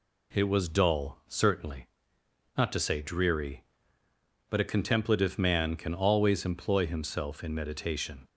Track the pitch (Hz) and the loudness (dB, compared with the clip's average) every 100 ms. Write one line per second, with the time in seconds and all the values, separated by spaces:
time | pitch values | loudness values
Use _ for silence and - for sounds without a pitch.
0 | _ _ _ 101 101 98 87 82 90 76 | _ _ _ 0 2 2 2 4 4 4
1 | 71 - _ - 107 90 76 67 - _ | -2 -10 _ 2 2 2 -8 -10 -14 _
2 | _ _ _ _ _ - 117 92 - 76 | _ _ _ _ _ -2 0 0 -2 -2
3 | 76 87 90 78 71 69 _ _ _ _ | -2 0 0 0 -4 -10 _ _ _ _
4 | _ _ _ _ _ 104 104 104 - 117 | _ _ _ _ _ -2 0 0 2 0
5 | 107 101 95 - 92 85 80 82 85 87 | 2 0 0 2 2 2 0 -2 -4 0
6 | 98 107 104 98 92 87 - 98 85 80 | 2 4 4 2 -2 -4 0 0 2 -4
7 | 78 - 73 - 82 78 76 76 85 76 | -4 -4 -6 -6 -6 -4 -4 -4 -4 -4
8 | - 69 - | -6 -10 -18